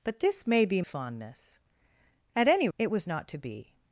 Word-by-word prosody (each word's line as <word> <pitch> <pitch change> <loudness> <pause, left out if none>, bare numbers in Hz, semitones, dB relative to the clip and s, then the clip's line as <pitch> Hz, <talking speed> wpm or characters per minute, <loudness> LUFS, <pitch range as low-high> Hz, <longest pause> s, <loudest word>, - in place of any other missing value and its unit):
But 225 0 -5
this 390 -7 +1
may 230 -1 +5
be 195 -2 0
fondness. 120 -7 -11 0.8
At 235 +3 +4
any 345 +3 +6
it 225 -1 0
was 210 -5 -2
not 160 -3 -5
to 155 - -6
be. 120 -7 -13
195 Hz, 185 wpm, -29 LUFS, -, 0.8 s, any